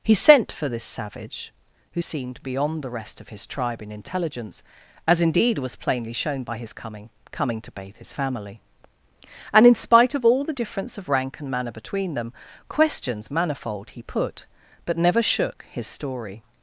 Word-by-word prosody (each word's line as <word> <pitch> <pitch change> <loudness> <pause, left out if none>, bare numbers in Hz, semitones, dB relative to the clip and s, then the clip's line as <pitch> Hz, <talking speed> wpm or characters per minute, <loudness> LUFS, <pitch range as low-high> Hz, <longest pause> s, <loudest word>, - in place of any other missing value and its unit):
He 220 - +5
sent 265 +4 +8
for 155 -5 -5
this 120 -3 0
savage, 105 -2 0 0.4
who 170 - -2
seemed 130 -7 0
beyond 145 +4 -3
the 130 - -8
rest 115 -2 -5
of - - -17
his 105 -3 -6
tribe 120 -4 -5
in 105 0 -12
intelligence, 120 - -6 0.4
as 175 +1 +5
indeed 175 +8 +2
was 130 -2 -2
plainly 115 -2 -3
shown 135 +3 -2
by 120 -1 -7
his 115 -2 -5
coming 105 0 -13 0.2
coming 120 -6 -3
to - - -15
bathe 95 +1 -13
his - - -1
family, 115 -7 -5 0.9
and 215 +3 +10
in 245 - +9
spite 235 +4 +6
of 265 -4 -3
all 255 +4 +4
the 315 - -4
difference 235 -2 -4
of 185 -7 -11
rank 135 -1 -1
and 140 -3 -8
manner 125 -1 -3
between 175 - -6
them, 115 0 -6 0.4
questions 125 - +2
manifold 135 - -4
he 120 - -14
put, - - -5 0.4
but 170 -1 -3
never 175 +7 +3
shook - - 0
his - - -4
story. 115 -7 -2
135 Hz, 180 wpm, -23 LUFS, 115-180 Hz, 0.9 s, and